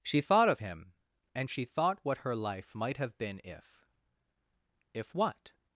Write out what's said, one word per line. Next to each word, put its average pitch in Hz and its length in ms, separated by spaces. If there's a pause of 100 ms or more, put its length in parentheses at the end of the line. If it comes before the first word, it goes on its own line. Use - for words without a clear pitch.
She - 160
thought 214 300
of 151 120
him, 90 340 (420)
and 131 160
she 127 140
thought 180 400
what 139 140
her 123 180
life 101 400
might 110 240
have 127 180
been 101 260
if - 440 (1040)
If 110 220
what? - 380 (240)